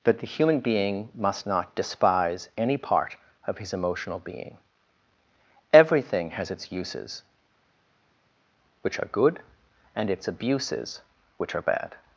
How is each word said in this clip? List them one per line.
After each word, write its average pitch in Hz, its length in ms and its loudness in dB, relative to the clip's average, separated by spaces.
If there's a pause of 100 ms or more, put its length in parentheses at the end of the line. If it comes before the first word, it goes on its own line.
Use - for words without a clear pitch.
That 110 160 4
the 120 80 -8
human 156 320 2
being 104 580 0
must 98 280 -2
not 92 300 -2
despise 92 800 2
any 123 200 0
part - 380 0 (320)
of 98 100 -4
his 101 160 -8
emotional 90 460 -4
being. - 380 -12 (1160)
Everything 143 580 6
has 95 200 -6
its - 200 -10
uses, - 520 -8 (1600)
which - 160 -4
are - 120 -4
good; 143 300 2 (540)
and 110 140 -2
its 92 180 -4
abuses, 117 760 -4 (360)
which - 180 -6
are 82 60 -2
bad. - 340 -2 (220)